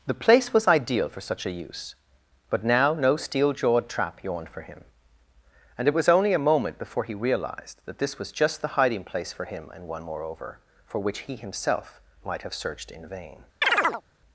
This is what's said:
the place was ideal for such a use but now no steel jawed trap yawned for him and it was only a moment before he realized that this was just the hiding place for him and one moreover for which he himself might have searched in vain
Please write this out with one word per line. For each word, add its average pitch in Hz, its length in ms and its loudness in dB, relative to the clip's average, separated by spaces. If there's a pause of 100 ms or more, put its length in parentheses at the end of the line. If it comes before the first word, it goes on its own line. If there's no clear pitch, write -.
the 127 80 0
place 254 360 6
was 220 160 4
ideal 127 420 4
for - 120 -12
such - 240 -6
a 95 60 -2
use - 420 -10 (560)
but 104 140 0
now 127 320 4
no 143 220 4
steel 143 360 0
jawed 120 340 2
trap 87 360 -4
yawned 87 260 -6
for - 120 -12
him - 200 -16 (960)
and 123 100 2
it 143 60 4
was 160 160 4
only 190 240 6
a 147 160 2
moment 123 300 2
before 113 240 -4
he 113 100 -6
realized 104 720 -4
that - 140 -12
this 143 180 -4
was - 140 -8
just - 320 0
the - 160 -2
hiding 117 240 2
place 87 280 -6
for - 140 -8
him 82 200 -10 (100)
and 90 120 -14
one 80 140 -8
moreover 80 560 -10 (300)
for - 100 -6
which 101 220 -2
he - 160 -10
himself - 680 -6 (240)
might 90 160 -4
have - 120 -10
searched - 360 -8
in 80 180 -14
vain 87 360 -14 (920)